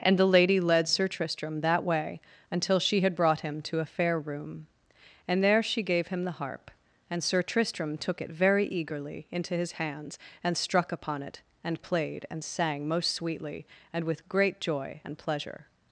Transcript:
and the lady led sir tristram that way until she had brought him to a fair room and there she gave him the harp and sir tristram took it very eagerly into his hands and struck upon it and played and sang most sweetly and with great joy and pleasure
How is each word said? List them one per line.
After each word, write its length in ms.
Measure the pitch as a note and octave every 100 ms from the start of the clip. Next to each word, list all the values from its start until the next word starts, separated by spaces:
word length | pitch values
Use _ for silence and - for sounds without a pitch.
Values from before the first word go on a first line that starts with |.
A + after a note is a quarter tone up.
and 160 | - F#3
the 80 |
lady 340 | F#3+ F#3 F3+ F#3+
led 300 | E3+ E3 E3
sir 180 | - F#3+
tristram 540 | - D#3+ - D#3 D#3
that 220 | D#3+ E3+
way 360 | F3 D#3+ D#3 F3 - - _
until 300 | F3+ - F#3
she 220 | - G3+
had 140 | F#3+
brought 260 | E3+ E3 D#3
him 200 | D#3 D3+
to 180 | D3+ D#3+
a 60 |
fair 340 | D#3 - E3+ E3
room 480 | D3+ D3 D3+ D#3+ D#3 _ _ _ - - -
and 160 | F#3
there 180 | G3 A3
she 200 | G#3+ -
gave 260 | F#3 F3 E3+
him 160 | F3+
the 160 | F3+ E3
harp 300 | C#3 - - _ _ _ _
and 120 | F3
sir 200 | - F#3
tristram 560 | F3 A3+ A3 - D#3 D3+
took 240 | - E3+
it 100 | -
very 340 | D#3+ F#3+ G3+ G#3
eagerly 600 | F3+ D#3 D3+ D3 D#3 -
into 260 | F3 E3+ F3
his 160 | F3
hands 460 | - D#3 C#3+ D3+ - - -
and 140 | F3 E3+
struck 360 | - F#3 E3+
upon 300 | E3 - D3
it 200 | C#3 - _ _
and 220 | E3+ E3
played 440 | - F3 C#3+ D3 -
and 140 | D#3+
sang 440 | - - E3 C#3+ D3
most 240 | E3+ E3
sweetly 540 | - E3 E3 D3+ - - - -
and 120 | E3+
with 240 | E3 D#3 _
great 320 | F#3+ G3 F#3+
joy 400 | - C#3+ C#3 -
and 140 | - C#3+
pleasure 480 | - D3 - - - _ _